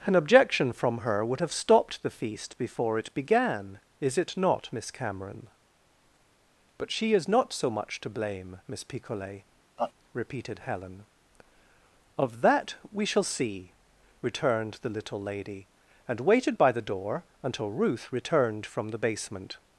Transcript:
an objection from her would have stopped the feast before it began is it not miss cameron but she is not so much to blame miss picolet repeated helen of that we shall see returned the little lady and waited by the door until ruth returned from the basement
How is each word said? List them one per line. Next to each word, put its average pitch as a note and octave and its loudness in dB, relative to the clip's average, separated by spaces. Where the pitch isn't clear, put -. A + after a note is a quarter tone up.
an G3 4
objection E3+ 6
from A#2 0
her G#2 2
would B2 -2
have E3+ -2
stopped - 4
the - -2
feast - -8
before A#2 -2
it - -6
began C#3 0
is C3+ 0
it E3+ 0
not F#3 0
miss A#2 -8
cameron G2+ -8
but C3+ -6
she A3 0
is F3+ 4
not A#3 4
so - 0
much G#2+ -6
to C3 -8
blame G2 -6
miss G#2+ -10
picolet G2 -8
repeated A#2+ -8
helen F#2+ -8
of A#2 0
that B3 4
we G#3 0
shall G3+ 2
see G2 -4
returned A2+ 0
the B2 -4
little G#2+ -6
lady G2+ -8
and A#2 -4
waited A3+ 4
by C#3 8
the A#2 -2
door G#2 -4
until A2 -4
ruth D3+ -2
returned A#2 0
from G#2+ -6
the A2 -6
basement G2+ -4